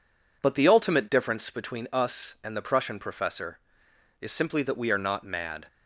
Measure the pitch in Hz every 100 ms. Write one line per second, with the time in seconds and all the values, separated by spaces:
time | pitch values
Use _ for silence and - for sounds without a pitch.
0 | _ _ _ _ 139 135 151 220 208 156
1 | 107 131 120 110 - 123 - 120 113 131
2 | 123 - - - 110 107 - 131 - 104
3 | 104 - 92 - 87 - _ _ _ _
4 | _ _ - - 160 156 135 123 117 101
5 | 98 98 101 87 85 78 - _